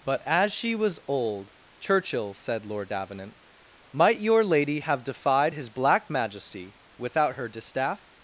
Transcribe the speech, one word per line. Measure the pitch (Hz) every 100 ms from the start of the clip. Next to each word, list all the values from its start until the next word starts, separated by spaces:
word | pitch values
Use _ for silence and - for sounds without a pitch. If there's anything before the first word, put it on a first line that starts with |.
"But | - 135
as | 139 165 202
she | - 233
was | 220 214 165 -
old, | 139 113 101 98 - - -
Churchill," | - 196 - 127 104
said | 98 - 113
Lord | 104 104 95
Davenant, | 101 95 98 98 - - - - - -
"might | 135 180 220
your | 214 226
lady | 208 156 143 147
have | 160 139
defied | 123 131 143 135 151
his | 147 120
black | 127 135 196 -
majesty, | 147 113 101 - 98 92 - - -
without | 120 160 151 127
her | 120
distaff?" | 110 - 131 135 196 - -